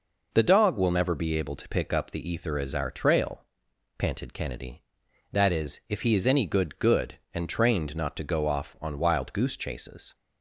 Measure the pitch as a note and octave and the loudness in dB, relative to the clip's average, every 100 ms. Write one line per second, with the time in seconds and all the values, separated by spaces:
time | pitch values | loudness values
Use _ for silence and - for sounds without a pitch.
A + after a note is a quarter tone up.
0 | _ _ _ A2 A2 G3 G#3 A2+ F#2 F2 | _ _ _ 2 6 6 6 4 2 4
1 | F2+ D2+ D#2+ D#2 C#2+ C#2+ - F2+ D#2+ D#2 | 2 0 0 -2 -2 -8 -4 -4 0 -2
2 | - D#2+ F2 E2+ E2 D2 C#2 C#2+ C2+ - | -2 -8 -6 -6 -4 -4 -2 -4 -4 -2
3 | C#3 D#3+ D#2 - _ _ _ _ _ - | 2 2 0 -8 _ _ _ _ _ -4
4 | E2 C#2 C2 - D2+ B1 B1+ B1+ _ _ | -2 -2 -8 -6 -6 -6 -10 -14 _ _
5 | _ _ _ G2+ G2+ E2+ D2+ - _ G#2 | _ _ _ 2 2 2 -2 -6 _ -2
6 | A#2 G#2 G#2+ C#3 F#2+ G2 E2+ - A2+ G2 | 2 2 4 2 2 0 0 0 2 2
7 | B1+ - _ F2 E2+ - A#2 G2+ D2+ D2+ | 0 -10 _ -6 -4 2 2 2 -2 -4
8 | D2+ - D2 D#2+ D2+ C#2+ C#2+ - D#2+ C#2+ | -4 -6 -4 0 0 -2 -4 -8 -8 -2
9 | E2 D#2 C2 - C3 - - A#1 - - | 0 0 -2 -2 -2 -4 -8 -8 -10 -10
10 | - - _ _ | -12 -12 _ _